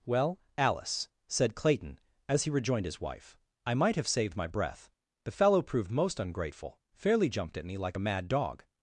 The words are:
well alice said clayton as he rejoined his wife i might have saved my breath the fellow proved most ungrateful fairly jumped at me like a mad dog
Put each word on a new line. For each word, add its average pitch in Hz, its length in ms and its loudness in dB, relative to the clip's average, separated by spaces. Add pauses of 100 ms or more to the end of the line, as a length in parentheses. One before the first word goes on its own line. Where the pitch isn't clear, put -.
well 135 360 0 (180)
alice - 520 0 (180)
said - 260 0
clayton 131 460 0 (280)
as 143 180 2
he 156 40 0
rejoined 127 360 0
his 80 140 -6
wife 67 380 -10 (300)
i 120 80 0
might 185 200 2
have 151 120 -2
saved 104 280 0
my 87 120 -2
breath 82 420 -4 (360)
the - 120 -8
fellow 196 240 6
proved 107 300 -2
most 165 280 -2
ungrateful 82 600 -6 (160)
fairly 208 340 2
jumped 92 260 -4
at 78 100 -6
me 92 120 -6
like 92 200 -2
a 98 100 -2
mad 95 240 -2
dog 123 340 -2 (200)